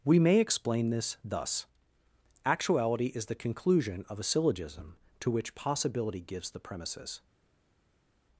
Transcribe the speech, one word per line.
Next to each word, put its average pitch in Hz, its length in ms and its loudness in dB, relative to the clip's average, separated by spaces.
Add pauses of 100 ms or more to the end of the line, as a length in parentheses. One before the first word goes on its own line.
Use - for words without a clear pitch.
We 156 140 8
may 175 220 8
explain 117 500 0
this 117 340 -4
thus: 98 440 -6 (760)
Actuality 127 680 0
is 113 140 -8
the 117 80 -6
conclusion 113 720 0
of 101 100 -8
a 104 40 -6
syllogism 87 720 -2 (220)
to - 100 -2
which 117 240 -2
possibility 117 680 -4
gives 90 280 -10
the - 100 -12
premises. - 640 -12 (1200)